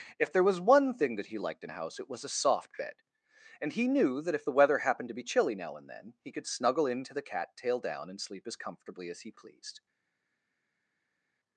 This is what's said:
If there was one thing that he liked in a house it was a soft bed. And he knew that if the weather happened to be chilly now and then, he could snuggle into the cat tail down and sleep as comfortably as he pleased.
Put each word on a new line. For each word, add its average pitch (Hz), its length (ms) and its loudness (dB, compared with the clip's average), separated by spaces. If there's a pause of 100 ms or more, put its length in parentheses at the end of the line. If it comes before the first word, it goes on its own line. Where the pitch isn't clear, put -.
(180)
If 151 120 0
there 185 120 4
was 185 180 4
one 262 320 6
thing 131 220 0
that 98 120 -6
he 110 100 -6
liked 87 280 -4
in 85 80 -12
a - 40 -12
house 82 260 -8
it 113 100 -10
was 123 160 -8
a 139 40 -8
soft - 480 0
bed. - 180 -8 (680)
And 147 120 -4
he 226 140 0
knew 185 340 2
that 165 140 -2
if - 120 -4
the 147 80 -2
weather 143 260 6
happened 127 320 0
to 113 40 -10
be 120 80 -8
chilly 147 320 2
now 82 220 -8
and 71 120 -16
then, 65 260 -16 (100)
he 131 80 -12
could - 140 -10
snuggle 131 420 2
into 127 260 -4
the 139 80 -4
cat - 340 -6
tail 123 220 -2
down 80 320 -6
and 98 100 -12
sleep - 280 -12
as - 80 -10
comfortably 90 540 -12
as 85 100 -12
he 113 100 -14
pleased. - 500 -20 (1800)